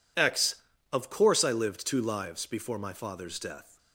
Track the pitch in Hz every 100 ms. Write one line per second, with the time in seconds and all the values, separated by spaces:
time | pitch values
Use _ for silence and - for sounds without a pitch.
0 | _ - 143 - - - _ _ _ 135
1 | - - 214 170 147 113 110 95 - 135
2 | 113 107 95 82 - 110 - 110 101 92
3 | 110 90 87 - 95 73 - - _